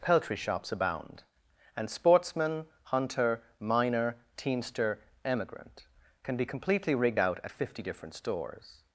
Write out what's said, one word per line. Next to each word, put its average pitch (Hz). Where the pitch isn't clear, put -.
Peltry 165
shops 95
abound, 90
and 110
sportsman, 160
hunter, 127
miner, 117
teamster, 120
emigrant, -
can 127
be 127
completely 175
rigged 120
out 92
at -
fifty -
different 85
stores. -